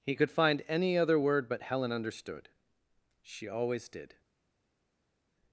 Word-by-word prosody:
He 140 - -3
could 150 +2 +2
find 155 -3 +3
any 175 +3 +1
other 165 -2 +4
word, 145 -3 +1
but 125 - -5
Helen 130 -1 -3
understood. 110 -2 -7 0.7
She - - -13
always 120 0 -4
did. - - -15
140 Hz, 130 wpm, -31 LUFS, 120-160 Hz, 0.7 s, other